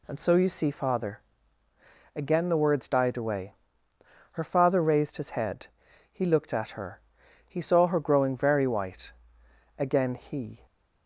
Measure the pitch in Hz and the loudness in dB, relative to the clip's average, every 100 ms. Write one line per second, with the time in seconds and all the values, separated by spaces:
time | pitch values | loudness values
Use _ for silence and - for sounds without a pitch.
0 | - - - 175 185 - 151 - 135 123 | -12 -4 2 2 2 0 -2 -2 -2 -2
1 | 107 104 _ _ _ _ _ _ _ - | -4 -10 _ _ _ _ _ _ _ -20
2 | _ - 139 160 175 165 151 143 - 131 | _ -10 -2 0 0 0 2 0 0 0
3 | 127 123 113 101 95 _ _ _ _ _ | 0 -2 -6 -6 -8 _ _ _ _ _
4 | _ - _ - 160 180 175 185 156 151 | _ -20 _ -10 -2 2 4 4 2 2
5 | 147 - 143 - 107 - - _ _ - | 0 -4 -6 -4 -4 -6 -14 _ _ -20
6 | _ _ 185 160 - 117 110 - 95 104 | _ _ 2 2 0 -6 -6 -8 -12 -12
7 | _ _ _ _ _ 180 - 175 175 175 | _ _ _ _ _ -6 2 4 4 2
8 | 151 143 135 127 143 147 131 110 95 - | 2 2 2 0 2 2 2 0 -4 -8
9 | - - _ _ _ _ _ - 135 139 | -14 -14 _ _ _ _ _ -6 0 0
10 | 127 123 - 147 110 110 _ _ _ _ | 0 -6 -8 -10 -8 -14 _ _ _ _